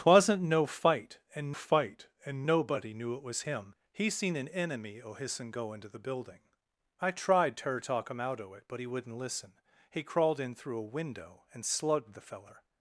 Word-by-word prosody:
"'Twasn't 200 +3 +10
no 160 -3 +5
fight 150 -3 +2 0.2
and 145 -1 -5
fight 150 - +1 0.2
and 140 -1 -6
nobody 150 -7 +2
knew 120 +2 -5
it 135 - -9
was 120 -3 -3
him. 115 -10 -5 0.2
He 210 +2 +2
seen 195 -4 0
an 140 +1 -4
enemy 130 - -4
o' 110 -3 -12
his'n 130 -3 -5
go 115 -2 -5
into 110 0 -12
the 110 - -14
building. 125 +2 -7 0.6
I 185 +1 +2
tried 185 -1 +5
ter 130 -3 -2
talk 120 -2 -2
him 120 - -6
out 130 +1 -3
o' 95 - -14
it, 100 +1 -17
but 125 - -8
he 125 - -6
wouldn't 120 -2 -6
listen. 120 -6 -5 0.4
He 160 - -4
crawled 160 -1 +3
in 130 -3 -4
through 120 0 -7
a - - -3
window, 105 - -8
and 115 -3 -12
slugged 150 -7 +2
the - - -15
feller." - - -15
130 Hz, 200 wpm, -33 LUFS, 115-155 Hz, 0.6 s, Twasn't